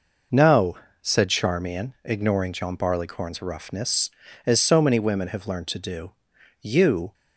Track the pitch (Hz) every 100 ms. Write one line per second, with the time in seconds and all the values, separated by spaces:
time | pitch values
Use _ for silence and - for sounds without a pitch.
0 | _ _ _ 127 156 135 92 - _ _
1 | - - 95 - 101 87 90 90 127 -
2 | - 107 107 98 92 90 90 90 92 87
3 | 87 - 85 85 92 80 - 95 123 -
4 | - _ - - - 117 - 165 151 117
5 | 107 101 92 104 98 90 85 98 95 85
6 | 87 _ _ _ _ _ 107 135 185 92
7 | 90 _ _